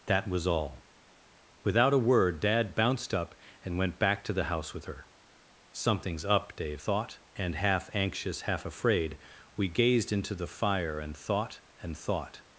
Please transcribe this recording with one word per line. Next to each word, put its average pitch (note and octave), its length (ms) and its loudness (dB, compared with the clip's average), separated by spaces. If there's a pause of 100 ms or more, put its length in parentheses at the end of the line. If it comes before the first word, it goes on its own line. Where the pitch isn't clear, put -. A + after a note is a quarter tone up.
That G2 200 2
was F2+ 200 0
all. D2+ 400 0 (760)
Without A#2+ 300 4
a B2+ 120 4
word, G2 340 4
Dad G#2+ 340 0
bounced A#2+ 400 0
up E2+ 220 -2 (280)
and F2+ 140 -2
went F#2 220 0
back G2+ 240 2
to G#2 100 -4
the F2+ 120 0
house E2 280 -4
with D#2+ 120 -8
her. - 260 -12 (600)
"Something's F2+ 540 -2
up!" G2 300 2
Dave D2+ 260 -6
thought, G#2 440 -2 (160)
and, F2 200 -2
half F#2 400 0
anxious, G2 460 -2
half F#2 260 -2
afraid, E2+ 500 0 (380)
we G2+ 120 0
gazed A#2 440 2
into G2+ 240 -2
the F2 100 -4
fire F2 540 -2
and D2+ 180 -8
thought G#2+ 440 -4 (200)
and E2 160 -6
thought. E2 440 -4 (180)